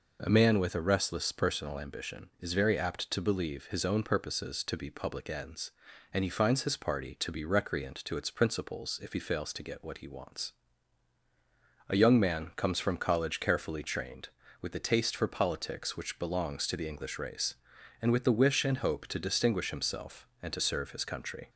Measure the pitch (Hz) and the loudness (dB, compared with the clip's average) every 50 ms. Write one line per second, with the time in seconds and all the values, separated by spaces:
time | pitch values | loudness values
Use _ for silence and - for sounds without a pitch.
0 | _ _ _ - - 92 107 110 113 113 110 101 92 90 - 87 80 92 98 92 | _ _ _ -6 2 6 8 8 8 8 6 4 4 2 0 0 4 4 4 4
1 | - - 85 85 - - - - - - - - 78 73 73 71 71 69 - - | 4 -2 -4 -4 -4 -4 -2 0 0 0 0 -2 -6 -6 -6 -6 -8 -8 -8 -8
2 | - - - - - - _ _ - 85 87 95 101 110 104 71 87 90 - - | -8 -8 -10 -12 -14 -18 _ _ -8 -2 2 4 4 4 4 2 0 -2 -2 -4
3 | - _ - 101 87 104 98 92 87 78 71 - - - - 87 - 90 101 107 | -6 _ -4 0 2 2 2 2 0 -2 -4 -6 -8 -6 -4 -2 0 2 2 2
4 | 107 - 104 98 - - - - - - - - - - - 82 80 73 - - | 2 2 0 0 0 -2 -6 -6 -6 -6 -6 -6 -4 -4 -4 -4 -6 -8 -8 -6
5 | - 82 - 69 - - 78 73 - 78 80 - - - _ _ _ - - - | -6 -4 -4 -6 -6 -6 -6 -6 -6 -10 -10 -12 -12 -12 _ _ _ -20 -20 -20
6 | - _ - 98 95 90 - - 110 110 131 139 - 147 - - - - 71 69 | -20 _ -2 0 0 0 2 4 4 4 4 2 2 -2 -4 -2 -2 -2 -2 -2
7 | 67 64 - _ - - 82 82 76 80 95 104 - - - 73 69 67 - - | -4 -8 -8 _ -6 -4 -4 -4 -2 2 2 2 2 2 -4 -4 -4 -6 -10 -10
8 | - - 85 73 - - _ - 120 - - - - - - - - - - - | -8 -6 -6 -4 -6 -8 _ 2 2 2 2 -4 -6 -6 -8 -8 -6 -8 -8 -8
9 | - - - 92 - - 87 76 76 - - - - - 71 - - 80 76 - | -8 -6 -6 -6 -2 0 -2 -2 -2 -6 -8 -8 -8 -8 -10 -10 -10 -10 -10 -10
10 | - 71 69 67 - - - - - - _ _ _ _ _ _ _ _ _ _ | -10 -12 -12 -12 -14 -12 -10 -10 -10 -10 _ _ _ _ _ _ _ _ _ _
11 | _ _ _ _ _ _ _ _ _ _ _ _ _ _ _ _ _ - 98 98 | _ _ _ _ _ _ _ _ _ _ _ _ _ _ _ _ _ 0 6 6
12 | 107 117 127 120 101 90 82 80 78 78 - - - 92 87 - - 98 90 - | 8 8 10 8 6 4 2 -2 -4 -8 -4 -2 0 0 0 2 0 0 -2 0
13 | - - 87 85 82 80 - - - - 90 82 - - 80 76 73 - - - | 2 2 2 2 2 -2 -4 -2 2 2 2 2 0 -4 -6 -4 -4 -4 -4 -4
14 | 64 64 67 65 - - _ _ _ - - _ - 90 - 87 - - 117 117 | -4 -6 -10 -14 -16 -18 _ _ _ -20 -14 _ -8 -6 -6 -4 0 2 2 2
15 | 110 - - - 113 - - - 104 90 82 - - - - - - - - - | 2 0 0 0 -2 -2 2 0 0 0 2 -2 -4 -6 -6 -6 -6 -6 -6 -6
16 | 82 - - _ - 80 87 90 85 78 71 69 - - - 78 80 78 76 73 | -8 -8 -6 _ -4 -2 0 0 0 -2 -4 -4 -4 -4 -4 -4 -4 -6 -4 -6
17 | 67 - - - 73 60 - - - - - _ _ _ - - - - - _ | -8 -8 -6 -6 -6 -8 -4 -4 -4 -4 -4 _ _ _ -20 -20 -20 -20 -10 _
18 | - 117 117 123 123 131 113 107 131 143 139 - - 135 135 - - 85 76 - | 2 4 4 4 4 4 6 6 6 6 6 2 2 0 0 2 2 0 0 0
19 | - - - 85 80 95 - - - 120 107 92 - - - 71 - - - 55 | -4 -6 -6 -4 -2 0 0 4 4 4 2 2 -2 -2 -4 -4 -4 -4 -4 -6
20 | - - - - - _ _ _ - 90 - 92 - - - 73 71 - - - | -8 -12 -14 -16 -20 _ _ _ -8 -6 -4 -2 -2 -2 0 -2 -4 -6 -6 -8
21 | - - - 67 65 - - - - - _ | -6 -6 -6 -6 -6 -8 -10 -10 -14 -14 _